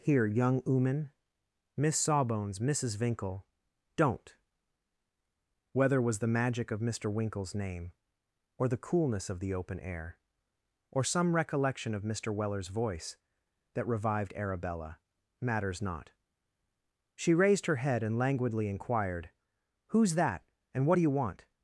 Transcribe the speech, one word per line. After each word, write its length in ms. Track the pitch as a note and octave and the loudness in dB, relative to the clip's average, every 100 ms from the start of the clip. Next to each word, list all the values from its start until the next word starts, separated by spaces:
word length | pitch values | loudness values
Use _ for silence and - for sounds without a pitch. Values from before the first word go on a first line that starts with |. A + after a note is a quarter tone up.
Here, 220 | - C#3 | 4 2
young 380 | G#2+ G#2+ B2+ C3 | 4 2 2 2
'ooman, 480 | - C3 C3 C#3+ D3 _ _ _ _ _ _ - | 2 2 2 0 -6 _ _ _ _ _ _ 0
Miss 180 | D3+ | 0
Sawbones, 640 | D3+ - D3 B2 A2 G2+ G2 | 2 2 2 2 0 -2 -2
Missus 360 | B2+ D3 B2 | 0 0 -2
Vinkle, 480 | G2+ A#2+ A2+ G2 F#2+ - _ _ _ _ | -2 -2 0 -4 -6 -12 _ _ _ _
don't!' 400 | - D3 F2+ - _ _ _ _ _ _ _ _ _ _ _ _ _ _ | 2 2 2 -10 _ _ _ _ _ _ _ _ _ _ _ _ _ _
Whether 280 | B2+ C3+ C3+ | 0 2 4
was 160 | A#2+ G#2 | 2 0
the 160 | A#2 | 0
magic 380 | A#2 B2 A#2 A2+ | 2 0 -2 -4
of 100 | G#2+ | -2
Mister 260 | A#2 A2 A2 | -2 -2 -2
Winkle's 460 | G#2+ A2 G2+ F#2+ | -2 -2 -4 -6
name, 380 | G#2 G2 F2 F2 _ _ _ _ _ _ - | -4 -6 -8 -10 _ _ _ _ _ _ -4
or 100 | C3 | -2
the 140 | B2 | -2
coolness 480 | - F3 D3+ G#2 - | 0 2 2 0 -4
of 100 | F2+ | -4
the 140 | F#2+ | -2
open 260 | F#2 F2+ F#2 | -4 -4 -8
air, 380 | F2+ F2 D#2+ - _ _ _ _ _ _ _ | -6 -8 -10 -14 _ _ _ _ _ _ _
or 140 | C3+ | -2
some 320 | B2 F3+ F3 | 0 2 4
recollection 580 | E3 D#3 D3 C3+ - A2+ | 2 2 0 0 0 -4
of 100 | G#2+ | -4
Mister 300 | G#2+ G#2+ A2+ | -4 -4 -4
Weller's 360 | G#2 G#2 G2+ F2+ | -2 -2 -4 -4
voice, 480 | G2+ A#2 E2+ - - _ _ _ _ _ | -4 -2 -4 -10 -16 _ _ _ _ _
that 120 | B2 A2 | -6 -2
revived 460 | A2+ A2 G#2+ G2 | 0 0 0 -2
Arabella, 680 | - G2+ F#2 F#2 E2+ D#2 D#2+ _ _ _ _ | -4 -4 -4 -4 -6 -8 -14 _ _ _ _
matters 440 | B2 A2 G2 F#2 | -2 0 -2 -2
not. 300 | G2 D#2+ - _ _ _ _ _ _ _ _ _ _ | -4 -6 -12 _ _ _ _ _ _ _ _ _ _
She 200 | - - | -4 2
raised 320 | E3 G3 G3+ - | 4 4 4 2
her 80 | |
head 260 | C#3 C#3 A#2 | 0 0 0
and 160 | G#2+ A2+ | 0 0
languidly 520 | C3 C#3 B2 A2 G#2 | 0 0 0 0 -2
inquired, 600 | G2 - A#2 G2 F2 E2 _ _ _ _ _ _ | -4 -2 -2 0 -4 -10 _ _ _ _ _ _
'Who's 260 | A3 G#3+ | 2 4
that, 280 | D#3+ D3+ F2 _ _ _ | 4 0 -2 _ _ _
and 140 | B2+ C#3 | 0 4
what 80 | |
do 80 | F3+ | 4
you 80 | D#3+ | 4
want? 340 | C#3 A#2 E2 _ _ | 2 0 -4 _ _